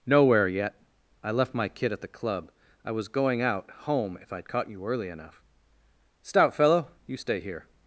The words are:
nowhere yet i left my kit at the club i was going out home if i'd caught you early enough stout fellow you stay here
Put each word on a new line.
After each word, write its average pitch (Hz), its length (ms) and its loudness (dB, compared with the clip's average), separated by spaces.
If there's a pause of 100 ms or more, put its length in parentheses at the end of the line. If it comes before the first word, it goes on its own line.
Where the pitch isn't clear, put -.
nowhere 127 420 6
yet 98 280 -4 (480)
i 107 80 -4
left 123 220 -2
my 110 140 -2
kit 113 240 -4
at 101 100 -8
the 101 60 -12
club 95 440 -6 (320)
i 113 80 -8
was 110 160 -6
going 131 340 -2
out 107 280 -4
home 110 520 -4
if - 100 -16
i'd 92 160 -12
caught 120 220 -6
you 98 160 -12
early 113 220 -4
enough 80 340 -14 (800)
stout 165 320 2
fellow 151 380 2 (140)
you 131 100 -10
stay 113 260 -4
here 85 280 -12 (180)